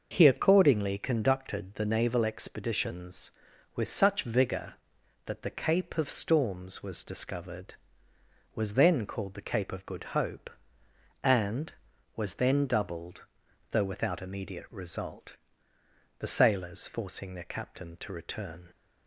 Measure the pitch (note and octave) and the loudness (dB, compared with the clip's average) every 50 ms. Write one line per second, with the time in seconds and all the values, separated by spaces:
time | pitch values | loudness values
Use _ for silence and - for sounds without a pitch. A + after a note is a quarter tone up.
0 | _ _ - - E3+ C#3 B2+ - - - G3 G3+ F3+ D3+ A#2+ G#2 G2+ G2 G2 G2 | _ _ 6 8 8 8 8 8 6 8 8 8 8 8 6 6 2 0 -2 -2
1 | - - B2 A2+ G#2+ C3+ C3 C3 - - - F#2+ F#2 F#2+ G#2 - G#2+ G#2+ A2 A2 | 0 0 0 2 2 2 0 0 -2 -6 -6 -6 -6 -8 -4 -2 0 2 2 2
2 | A#2 A#2+ A#2 A#2+ A2 A2 A2 - - - _ G#2 G2+ A#2+ A2 - - - F2 F2+ | 2 2 4 2 2 2 -2 -4 -10 -8 _ -6 -4 -2 -2 -2 -2 -4 -6 -8
3 | F2+ F2 F2+ - - - _ _ - - - _ _ _ _ - A2+ - - - | -10 -8 -8 -8 -8 -8 _ _ -20 -20 -20 _ _ _ _ -4 -2 -2 2 4
4 | G3 G3+ - - - A#2+ A2 B2 C3 A#2 - F2+ F2 G2 - _ _ _ _ _ | 4 4 4 0 -6 0 4 4 4 4 0 -6 -6 -10 -16 _ _ _ _ _
5 | _ _ _ _ _ - G#2+ _ - G2+ - - - - E3 F#3 F3+ - - - | _ _ _ _ _ -8 -8 _ -6 -8 -6 -2 0 0 0 0 -2 -2 -4 -4
6 | D3 - - - - - E3 D#3 C3 G#2 F#2 F2+ F2+ F#2 - - - G2+ F2+ - | -4 -4 -6 -10 2 2 4 4 4 0 -4 -6 -10 -12 -12 -10 -8 -8 -8 -8
7 | - - - - - - G2 F2+ E2+ F2+ F2+ F2+ F#2+ - - _ _ _ _ _ | -8 -8 -6 -6 -6 -6 -6 -8 -6 -8 -10 -10 -12 -14 -20 _ _ _ _ _
8 | _ _ _ _ _ _ _ _ _ _ _ A2+ A2 G2+ G2+ A#2 D3 F3+ F3 B2+ | _ _ _ _ _ _ _ _ _ _ _ -4 -4 0 4 6 6 6 6 2
9 | G#2+ - - - G2+ G2 F#2+ - - - - A2 G2 - F#2+ F2+ - - F#2+ - | -2 -4 -4 -6 -6 -6 -8 -10 -6 -2 -2 -2 -2 -2 -8 -10 -8 -10 -10 -10
10 | - - - D3+ B2+ F2 F2+ - _ - - _ - - _ _ - - _ _ | -8 -4 -2 -2 -2 -2 -6 -10 _ -18 -20 _ -20 -20 _ _ -20 -20 _ _
11 | _ - _ _ - C3 C3 A#2 G#2 G2+ G#2+ C3 D#3+ - - - _ - _ _ | _ -20 _ _ 2 4 4 4 4 0 -2 -4 -4 -6 -12 -20 _ -20 _ _
12 | _ _ _ - G#2+ F#2+ - - B2+ B2+ C3+ C#3+ C#3+ C3 B2 G#2+ G2+ F2 F2 E2 | _ _ _ -4 -4 -4 -2 0 2 2 4 2 2 2 2 0 0 -2 -6 -8
13 | E2+ F2 F2+ - - _ _ _ _ _ _ _ _ _ - A2+ G2+ G2 F#2 - | -8 -10 -14 -16 -20 _ _ _ _ _ _ _ _ _ 0 0 0 0 -2 -4
14 | - G2+ F2+ - - F#2 G2 G2 F#2+ - F#2 E2+ - - - G2+ F2+ E2+ - G#2+ | -2 -4 -4 -4 -6 -8 -6 -8 -8 -8 -8 -10 -10 -10 -10 -10 -8 -6 -6 -6
15 | F#2+ D#2+ F2+ A2+ _ - - _ _ _ _ _ _ _ _ _ _ _ _ _ | -6 -6 -8 -12 _ -20 -20 _ _ _ _ _ _ _ _ _ _ _ _ _
16 | _ _ _ _ - - - - C3+ A2+ G#2 F#2+ F2+ F2 F2+ - - - - - | _ _ _ _ -2 -2 4 4 4 4 4 0 -6 -8 -8 -10 -10 -8 -6 -8
17 | G2+ F#2+ - - G2+ F#2 F#2 F2+ F2 - - A2+ A2+ - _ - F2+ E2 E2 - | -6 -6 -8 -10 -10 -8 -10 -10 -10 -8 -10 -10 -10 -10 _ -12 -12 -12 -12 -12
18 | - - F#2+ E2+ - - - - G2+ E2+ E2 F2 F2 F2+ _ _ _ _ _ _ | -10 -10 -10 -10 -8 -8 -8 -8 -8 -8 -10 -14 -16 -20 _ _ _ _ _ _
19 | _ | _